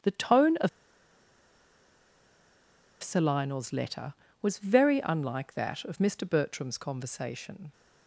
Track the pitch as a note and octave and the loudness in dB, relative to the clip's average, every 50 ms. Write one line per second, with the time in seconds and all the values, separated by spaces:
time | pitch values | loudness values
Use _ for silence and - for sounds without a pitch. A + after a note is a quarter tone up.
0 | - G3+ - - - - A#3+ B3+ D4 D#4+ D#4+ - - F#3+ _ _ _ _ _ _ | 0 -2 -2 -2 2 6 6 8 8 6 4 2 0 -2 _ _ _ _ _ _
1 | _ _ _ _ _ _ _ _ _ _ _ _ _ _ _ _ _ _ _ _ | _ _ _ _ _ _ _ _ _ _ _ _ _ _ _ _ _ _ _ _
2 | _ _ _ _ _ _ _ _ _ _ _ _ _ _ _ _ _ _ _ _ | _ _ _ _ _ _ _ _ _ _ _ _ _ _ _ _ _ _ _ _
3 | - - - F#3 D#3+ D3+ C#3 C#3+ C#3 C#3 C#3 C3+ A#2+ - - C3 B2 - - - | -14 -2 0 2 2 2 2 0 -2 -2 -4 -6 -6 -4 -4 -4 -4 -4 -8 -10
4 | A#2+ C#3+ - _ _ _ _ _ - G#3 G3 - G#3 F#3+ G#3 B3+ C#4 D4 C#4+ - | -10 -12 -14 _ _ _ _ _ -2 -2 -2 -2 -2 4 6 6 6 6 2 0
5 | - - E3 D#3+ C#3 B2+ A#2+ C3 C3+ - - B2 A2 - - - - - E3+ - | 0 0 -2 0 -2 -2 -4 -4 -6 -6 -6 -4 -4 -4 -6 -8 -10 -10 -2 0
6 | G3 G#3 - - G3+ F3+ E3 D#3 C#3 - - - C#3+ B2+ A#2 - - D3 C3+ C3 | 0 0 2 -2 -4 0 0 0 0 0 -6 -10 -8 -8 -8 -8 -8 -6 -6 -6
7 | A2+ A2+ - - C3 B2 B2 - - - G3+ - E3+ D3 _ _ _ _ _ _ | -8 -10 -8 -8 -8 -8 -8 -10 -12 -14 -16 -16 -16 -18 _ _ _ _ _ _
8 | _ | _